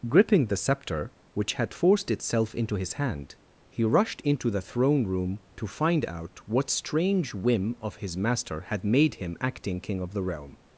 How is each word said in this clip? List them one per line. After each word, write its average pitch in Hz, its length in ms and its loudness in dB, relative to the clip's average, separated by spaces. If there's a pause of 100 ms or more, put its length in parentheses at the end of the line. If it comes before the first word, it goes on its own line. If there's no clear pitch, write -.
Gripping 160 380 6
the 101 100 0
scepter - 560 -2 (200)
which 104 200 -2
had - 200 -4
forced 196 360 2
itself 113 460 0
into 113 200 0
his 92 180 -4
hand, 90 420 -4 (320)
he - 160 -2
rushed 147 380 2
into 143 280 2
the 98 120 0
throne 131 440 2
room 92 340 -2 (180)
to 107 100 -6
find 160 400 0
out 82 400 -10
what 120 240 0
strange 175 640 0
whim 107 440 2
of - 180 -6
his 87 200 -6
Master 98 440 -2
had 101 220 -4
made 131 320 4
him 85 260 -6
acting 95 400 -4
King 95 200 -4
of 92 120 -6
the 101 100 -2
Realm. 76 360 -6 (180)